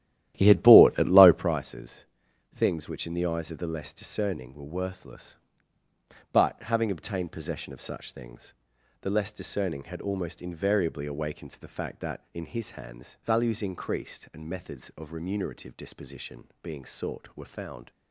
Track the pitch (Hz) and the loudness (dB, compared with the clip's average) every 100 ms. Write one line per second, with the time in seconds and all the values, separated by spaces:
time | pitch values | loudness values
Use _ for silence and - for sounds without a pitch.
0 | _ _ _ - 101 95 120 107 76 - | _ _ _ 4 6 8 12 12 12 6
1 | 80 95 92 82 87 76 - 58 58 - | 6 10 10 8 0 -2 -6 -12 -12 -16
2 | - _ _ _ _ - 110 82 - 78 | -20 _ _ _ _ 0 0 0 -6 -6
3 | 85 85 87 82 82 80 85 80 73 - | -4 -2 -2 -2 -6 -6 -6 -6 -8 -12
4 | - - 101 80 62 71 71 87 92 92 | -8 -4 -2 -4 -10 -12 -8 -4 -6 -6
5 | 64 57 - - _ _ _ _ _ _ | -16 -14 -16 -18 _ _ _ _ _ _
6 | _ - _ 110 85 - - 113 110 90 | _ -20 _ 2 2 -2 -4 -2 0 -2
7 | - 98 87 90 76 78 - 67 - - | -4 -4 -4 -6 -8 -8 -8 -10 -10 -10
8 | - - 60 58 - _ _ _ _ _ | -10 -12 -14 -16 -20 _ _ _ _ _
9 | 98 104 101 - 92 104 95 73 - 87 | -2 -2 -2 -8 -6 -2 -2 -4 -8 -8
10 | 101 98 85 - 87 82 98 104 85 71 | -4 -4 -6 -8 -10 -4 0 2 0 -4
11 | 73 71 76 - 69 - - - 80 - | -6 -4 -6 -6 -14 -14 -14 -10 -10 -8
12 | 82 67 _ 85 78 113 - - 58 58 | -8 -8 _ -12 -8 -8 -8 -10 -14 -14
13 | - - - 113 120 107 98 87 - 85 | -16 -14 -2 0 0 -2 -6 -6 -6 -6
14 | 62 - - 78 78 90 - 69 - - | -6 -14 -14 -12 -8 -8 -8 -12 -12 -14
15 | 76 82 87 101 85 - - - 71 - | -10 -8 -6 -4 -6 -8 -14 -12 -14 -12
16 | 67 67 - 60 57 _ 87 73 65 - | -14 -12 -14 -16 -20 _ -10 -10 -8 -6
17 | 85 67 - - 73 - 90 65 58 _ | -6 -8 -14 -16 -14 -12 -12 -14 -16 _
18 | _ | _